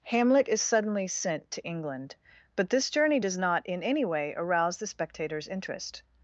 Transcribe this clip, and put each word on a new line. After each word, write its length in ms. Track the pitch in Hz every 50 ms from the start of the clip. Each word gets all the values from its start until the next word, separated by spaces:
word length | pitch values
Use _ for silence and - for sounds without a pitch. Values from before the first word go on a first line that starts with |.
| _
Hamlet 420 | - 240 233 240 247 262 277 -
is 140 | - 220 214
suddenly 440 | - - 233 220 208 214 208 202 190
sent 460 | 185 - - - 185 160 156 - _
to 120 | - - -
England, 520 | 165 170 165 156 147 135 131 135 139 - _ _ - - - - _ _
but 140 | - 190 -
this 180 | 240 269 262 -
journey 300 | - 302 302 311 302
does 200 | 262 196 190 185
not 280 | 180 185 180 175 160 -
in 180 | - 180 180 165
any 220 | 233 277 311 262
way 280 | 180 160 151 147 147 135
arouse 400 | 156 170 175 180 170 170 175 170
the 100 | - 214
spectator's 600 | - - - 165 - - - 160 156 156 156 147
interest. 540 | - 190 190 185 - - - - - - - _ _ _ _